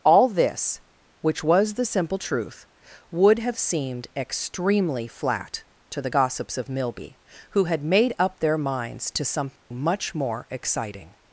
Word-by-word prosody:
All 255 - +8
this, 190 -7 +1 0.4
which 155 0 0
was 195 +7 +4
the 250 - 0
simple 190 -4 0
truth, 195 - -5 0.5
would 200 +6 +6
have 230 0 -3
seemed 130 -7 -1
extremely 165 - 0
flat - - -4 0.3
to - - -5
the 130 - -3
gossips 130 -1 0
of 130 +1 -5
Milby, 130 -2 -6 0.3
who 195 -2 +3
had 165 -3 -1
made 205 +10 +4
up 185 +1 0
their 155 0 +2
minds 135 -5 -3
to 150 - -1
something 135 -2 -3
much 170 +7 -1
more 125 -6 -3
exciting. 105 -5 -3
155 Hz, 150 wpm, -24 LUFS, 130-190 Hz, 0.5 s, All